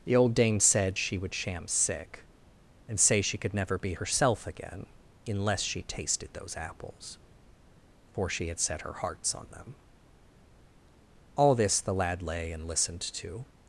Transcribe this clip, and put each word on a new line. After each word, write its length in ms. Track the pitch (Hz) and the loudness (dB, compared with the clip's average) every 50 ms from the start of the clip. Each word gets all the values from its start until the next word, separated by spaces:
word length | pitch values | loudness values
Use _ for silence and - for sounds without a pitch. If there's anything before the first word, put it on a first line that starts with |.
| _ | _
The 120 | - 123 | 4 6
old 180 | 123 123 123 113 | 6 6 6 6
dame 260 | 127 117 110 107 104 | 4 4 4 4 6
said 400 | - - - 110 98 95 98 | 4 6 6 4 2 2 0
she 200 | - - - 104 | -2 -2 -2 -2
would 160 | 92 95 92 - | -4 -4 -4 -6
sham 340 | - - - 90 85 87 | -6 -6 -6 -6 -8 -6
sick, 580 | - - - - - 92 78 85 - - - - - - - - - - - - - - - - | -4 0 0 0 0 0 -6 -8 -12 -16 -18 -18 -20 -20 -20 -20 -20 -20 -20 -20 -20 -20 -20 -12
and 120 | - 110 - | -6 2 4
say 220 | - - 117 104 | 4 6 6 4
she 160 | 95 - - | 2 0 -2
could 160 | 107 - 101 98 | -2 -4 -2 0
never 240 | 101 92 - 95 | 0 0 0 -2
be 180 | 87 - 98 85 | -2 -2 -4 -4
herself 540 | - - - - - 147 131 107 - - | -4 -4 -2 2 4 4 4 4 2 -4
again 400 | - - - - 85 - 98 - - - - - - - - - | -12 -10 -10 -12 -12 -12 -12 -14 -14 -18 -20 -20 -20 -20 -14 -6
unless 360 | 117 104 98 98 107 101 92 - | -4 -2 0 0 0 0 0 -2
she 200 | - - 90 - | -4 -4 -6 -8
tasted 500 | - - - 76 - - - - - - | -8 -8 -6 -2 -2 -4 -4 -4 -12 -12
those 240 | - - - - | -12 -12 -10 -8
apples; 640 | 80 80 80 - - - - - - - - - - - - - - - - - _ - - - - - - - - - - - | -8 -8 -10 -10 -12 -14 -14 -14 -16 -16 -16 -16 -18 -20 -20 -20 -20 -20 -20 -20 _ -20 -20 -20 -20 -20 -20 -20 -20 -20 -10 -4
for 160 | - 95 87 | -4 -2 -2
she 200 | - - 90 82 | -2 -4 -4 -4
had 100 | 82 - | -2 -2
set 220 | - - 80 78 - | -2 -2 -2 -6 -6
her 100 | - 80 | -10 -6
hearts 420 | - - 87 80 - - - - | -6 -6 -6 -6 -4 -4 -4 -4
on 120 | - - - | -4 -10 -14
them. 260 | - - - - 135 - - - - - - - - - - - _ - - - - - - - - - - - - - - _ - - - - - | -16 -16 -16 -16 -18 -20 -20 -20 -20 -20 -20 -20 -20 -20 -20 -20 _ -20 -20 -20 -20 -20 -20 -20 -20 -20 -20 -20 -20 -20 -20 _ -20 -20 -20 -6 4
All 180 | - 143 143 131 | 6 8 8 8
this 260 | 117 107 98 - - | 6 6 4 4 2
the 140 | - - 95 | 0 0 0
lad 280 | 95 90 87 87 87 87 | 2 2 0 0 -2 -4
lay 280 | 82 82 85 82 82 | -4 -4 -4 -4 -4
and 160 | 82 80 80 | -6 -6 -6
listened 340 | 80 82 - - - 85 85 | -4 0 0 0 0 -2 -8
to. 440 | - - - - - 85 87 120 131 - - - - | -8 -8 -8 -8 -10 -10 -10 -12 -12 -14 -18 -20 -20